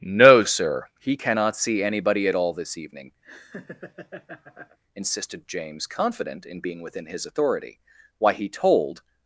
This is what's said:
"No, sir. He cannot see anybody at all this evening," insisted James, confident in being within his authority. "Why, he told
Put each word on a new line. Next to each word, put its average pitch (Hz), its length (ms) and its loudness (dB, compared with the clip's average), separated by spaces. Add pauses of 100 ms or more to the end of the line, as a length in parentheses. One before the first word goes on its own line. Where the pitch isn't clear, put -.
"No, 113 400 10
sir. 76 440 -2 (120)
He 135 160 -4
cannot 110 400 0
see 107 280 -2
anybody 104 440 0
at 92 60 2
all 87 200 0
this 82 220 -10
evening," 73 360 -16 (1800)
insisted 98 540 -10
James, 78 360 -10
confident 113 640 -6
in 85 140 -14
being 85 200 -8
within 82 260 -14
his 85 200 -12
authority. 95 540 -4 (380)
"Why, 104 160 4
he 104 140 -8
told 92 540 0 (220)